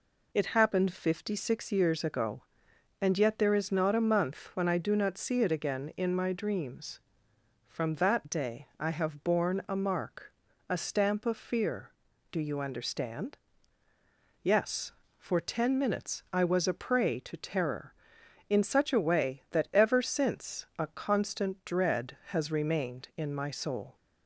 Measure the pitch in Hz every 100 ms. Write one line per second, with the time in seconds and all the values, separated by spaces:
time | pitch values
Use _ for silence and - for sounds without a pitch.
0 | _ _ _ 208 190 226 220 190 185 -
1 | 165 160 - 214 - 220 - 196 175 160
2 | 156 135 113 127 _ _ _ _ _ _
3 | 196 190 214 214 208 208 196 190 190 226
4 | 220 214 139 - - - 175 175 185 208
5 | 202 185 - 247 196 156 147 135 143 -
6 | 180 180 185 185 208 202 135 131 - -
7 | _ _ _ _ _ _ _ - 160 156
8 | 185 233 - 165 131 120 - _ 156 156
9 | 156 147 175 170 175 190 - 196 196 180
10 | 110 - - _ _ _ _ 180 - -
11 | 202 208 233 226 - 233 190 107 - _
12 | _ _ _ 165 151 143 139 123 - -
13 | 120 117 247 - _ _ _ _ _ _
14 | _ _ _ _ 175 208 - - - _
15 | _ _ - 175 - - 240 269 269 117
16 | - - _ 180 175 180 175 180 - 247
17 | 190 120 - 165 - 190 165 117 - _
18 | _ - - - _ 208 202 262 285 247
19 | 156 170 131 131 _ 165 - 202 220 254
20 | - - 269 123 - - - - 156 -
21 | - 202 202 - 196 196 - 180 180 117
22 | 127 - - 175 147 156 151 160 127 127
23 | - - 151 143 143 - 156 123 - _
24 | _ _